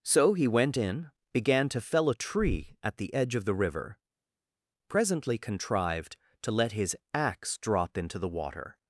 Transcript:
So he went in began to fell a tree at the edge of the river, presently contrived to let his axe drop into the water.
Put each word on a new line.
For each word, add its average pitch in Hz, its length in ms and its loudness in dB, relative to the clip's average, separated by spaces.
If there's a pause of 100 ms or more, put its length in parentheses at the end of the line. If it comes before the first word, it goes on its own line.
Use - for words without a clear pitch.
So 160 300 6
he 165 140 2
went 120 300 4
in 123 340 -2 (220)
began 131 380 2
to 120 100 -4
fell 160 300 2
a 120 60 0
tree 98 680 -2
at - 160 -6
the 101 160 -6
edge 127 220 0
of 101 100 -2
the 101 80 2
river, 87 440 -2 (880)
presently 180 500 0
contrived 90 800 -4 (240)
to 127 100 -4
let 113 200 2
his 101 240 -2 (180)
axe 143 440 -2
drop 95 400 0
into 85 200 -6
the 92 120 -4
water. 78 480 -8 (120)